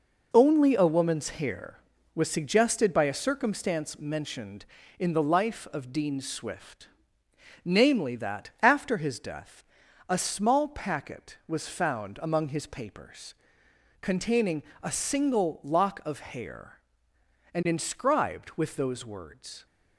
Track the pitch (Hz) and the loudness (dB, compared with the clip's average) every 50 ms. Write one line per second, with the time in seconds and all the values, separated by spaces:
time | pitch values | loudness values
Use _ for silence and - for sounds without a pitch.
0 | _ _ _ _ _ _ - 226 262 294 311 302 285 277 254 190 185 160 156 170 | _ _ _ _ _ _ 8 8 8 10 8 6 6 6 6 6 4 4 4 4
1 | 170 170 165 151 - - - - 156 120 90 - - - - - _ _ _ _ | 2 2 0 -2 -4 -8 -6 -4 -4 -4 -4 -6 -10 -16 -18 -20 _ _ _ _
2 | _ _ _ 160 160 - - 165 151 - - 214 233 226 - - 233 196 151 170 | _ _ _ -2 -2 -2 -2 -4 -4 2 4 4 4 4 2 2 0 2 4 2
3 | 151 143 135 - - 269 285 269 - 220 185 - - 202 170 160 151 - - - | 2 2 0 -2 -2 -2 -2 -2 -2 -4 -4 -2 -4 -2 -2 -2 -4 -8 -12 -10
4 | 151 147 151 156 147 - - 131 110 98 98 104 - _ - - - - _ _ | -8 -6 -4 -4 -6 -6 -10 -10 -10 -12 -14 -16 -18 _ -20 -20 -20 -20 _ _
5 | 190 175 160 160 151 143 165 180 214 233 202 - - - - 151 127 123 127 156 | -2 0 2 2 2 4 2 2 2 0 -4 -8 -14 -10 -10 -10 -10 -4 -4 -4
6 | 151 147 139 135 131 - - - - 110 95 - - - - _ - _ _ _ | -2 -2 -4 -6 -6 -8 -10 -8 -8 -10 -10 -10 -14 -20 -20 _ -20 _ _ _
7 | _ _ _ _ _ _ _ _ - - - - _ 175 180 202 247 294 285 220 | _ _ _ _ _ _ _ _ -20 -20 -20 -10 _ 0 4 6 6 6 4 2
8 | 151 123 123 113 113 101 101 101 - - _ _ - 240 285 277 - - 240 165 | 0 -2 -4 -4 -6 -6 -6 -6 -10 -16 _ _ 6 6 6 4 0 -4 -2 -2
9 | 151 147 120 - - 104 80 71 - - - - _ _ _ _ _ _ _ _ | -2 -4 -4 -4 -10 -10 -10 -10 -14 -16 -20 -20 _ _ _ _ _ _ _ _
10 | - - 185 175 - - - - 202 226 262 285 302 294 294 - - 202 170 143 | -4 -4 -2 -2 -2 -4 -4 0 2 4 4 4 2 0 -6 -8 -6 -4 -6 -6
11 | - - - - _ - - _ _ - 160 156 - - - - 185 156 131 110 | -6 -10 -16 -16 _ -20 -20 _ _ -6 -6 -4 -4 -8 -4 -2 -2 0 0 -2
12 | 104 95 101 - - 160 156 156 160 139 143 151 - - - - 117 101 _ - | -6 -10 -10 -8 -4 0 0 0 0 0 -4 -6 -8 -8 -12 -12 -12 -12 _ -18
13 | 71 - - - - - - _ _ _ _ _ _ _ _ _ _ _ _ _ | -20 -20 -20 -20 -20 -20 -20 _ _ _ _ _ _ _ _ _ _ _ _ _
14 | - - 185 185 - 214 233 240 226 190 160 147 - - - - - 175 - - | -4 -2 -2 -2 0 2 2 2 2 2 -2 -4 -6 -12 -20 -10 -8 -6 -4 -4
15 | - - - 277 285 285 254 214 185 160 - - - 143 156 170 196 196 190 - | -2 -2 0 2 2 2 2 2 2 0 -2 -6 -4 0 2 2 2 2 0 -8
16 | - 151 143 - - - - 127 107 73 60 55 50 - - _ _ _ _ _ | -8 -8 -8 -8 -12 -12 -10 -10 -10 -10 -12 -14 -16 -18 -20 _ _ _ _ _
17 | _ _ _ _ _ _ _ _ _ _ - 175 170 170 170 160 - - - - | _ _ _ _ _ _ _ _ _ _ -4 -2 0 0 0 0 -2 -6 -8 0
18 | - 269 302 269 143 90 85 85 - - - - 160 - - - 139 131 127 120 | 2 2 4 4 2 -2 -4 -10 -14 -10 -4 -4 -4 -2 -2 -2 -2 -2 -2 -6
19 | 120 113 104 95 85 76 71 _ - - - - - _ _ _ _ _ _ | -8 -12 -12 -12 -12 -14 -18 _ -18 -18 -18 -18 -20 _ _ _ _ _ _